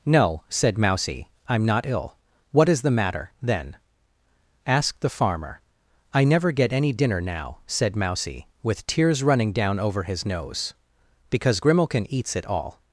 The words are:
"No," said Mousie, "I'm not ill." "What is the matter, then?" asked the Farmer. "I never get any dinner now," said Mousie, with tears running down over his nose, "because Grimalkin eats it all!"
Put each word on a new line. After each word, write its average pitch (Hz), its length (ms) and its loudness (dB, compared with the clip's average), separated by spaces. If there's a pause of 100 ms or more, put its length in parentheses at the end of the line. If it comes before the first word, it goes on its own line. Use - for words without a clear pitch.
"No," 113 440 2
said 113 280 0
Mousie, 95 500 0 (200)
"I'm 110 180 0
not 110 200 0
ill." 117 300 -4 (360)
"What 156 180 6
is 151 120 2
the 139 100 0
matter, 98 400 -2 (100)
then?" 87 360 -4 (880)
asked 135 360 0
the 143 80 -2
Farmer. 87 520 -4 (520)
"I 139 100 4
never 165 280 4
get 127 220 0
any 143 180 0
dinner 113 300 0
now," 82 460 -8
said 104 280 -2
Mousie, 90 520 -4 (160)
with 110 240 -4
tears 160 360 2
running 120 300 4
down 101 260 0
over 101 240 -2
his 90 220 -6
nose, 85 480 -6 (560)
"because 120 320 0
Grimalkin 151 500 2
eats - 260 -6
it 90 100 -4
all!" 90 360 -6 (120)